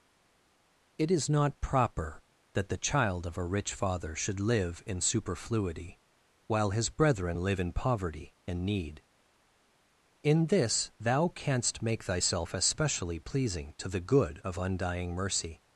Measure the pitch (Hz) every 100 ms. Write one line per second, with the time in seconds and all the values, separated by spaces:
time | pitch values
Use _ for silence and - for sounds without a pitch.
0 | _ _ _ _ _ _ _ _ _ -
1 | 156 180 - 147 143 - - 131 117 -
2 | 78 - _ _ _ - 98 95 - 147
3 | 110 90 87 87 87 101 - - 98 90
4 | 80 78 - 98 104 117 87 87 - 90
5 | - 113 - 87 - 113 95 80 87 -
6 | _ _ _ _ - 110 104 107 110 -
7 | 156 107 87 85 92 92 87 - 131 117
8 | 90 76 90 _ - 87 92 104 76 76
9 | _ _ _ _ _ _ _ _ _ _
10 | _ _ 147 160 165 202 117 - - _
11 | 110 135 175 - - 127 - - 113 113
12 | - 90 - 90 85 95 - - 151 -
13 | 85 85 - 139 123 85 76 - 98 90
14 | 87 139 85 - 95 90 92 92 92 90
15 | 87 87 98 - 85 82 _